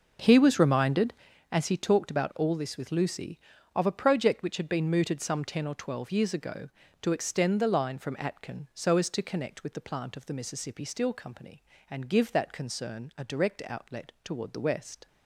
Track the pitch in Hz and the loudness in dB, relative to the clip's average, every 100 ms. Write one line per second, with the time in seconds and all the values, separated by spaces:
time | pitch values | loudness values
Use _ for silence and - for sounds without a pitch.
0 | _ - - 247 277 - 151 135 135 139 | _ 0 8 10 10 6 6 6 4 2
1 | 233 - - _ _ 170 - 185 - 202 | 0 -4 -20 _ _ -2 0 -2 4 2
2 | 180 143 139 - 156 165 147 - 127 165 | 2 -4 -4 -2 0 0 -4 -8 -4 -2
3 | 180 - - 165 _ - _ - 185 - | -2 -4 -10 -14 _ -20 _ 0 0 4
4 | 269 277 220 202 180 - 160 170 160 170 | 4 6 4 2 -4 -6 -2 0 2 2
5 | 165 156 - 151 147 165 147 143 - 123 | 2 -2 -2 -4 -4 -6 -6 -8 -8 -8
6 | 120 196 214 170 - - 139 _ - _ | -2 0 0 -2 -6 -10 -14 _ -20 _
7 | 170 165 - - 180 202 226 175 131 131 | -2 -2 -2 2 2 2 2 2 0 -4
8 | 147 135 143 - - 123 143 - 180 170 | -6 -6 -8 -8 -14 -12 -14 -4 2 4
9 | 175 - - 180 135 - 147 - - 139 | 2 -4 -4 -6 -6 -8 -10 -10 -8 -8
10 | 123 131 - 139 120 135 - - 147 - | -8 -12 -8 -8 -8 -8 -10 -10 -10 -2
11 | 247 - - 120 - - _ - _ 139 | -2 -2 -12 -14 -18 -20 _ -20 _ -10
12 | 127 208 226 151 - - 131 - 120 113 | 2 2 4 0 -2 -8 -8 -6 -8 -8
13 | 131 - 139 139 196 - - 117 - 120 | -12 -12 -8 -2 -2 -2 -10 -10 -10 -14
14 | - _ - 139 107 120 143 131 - - | -14 _ -10 -6 -6 -4 -2 -4 -8 -20
15 | - _ | -20 _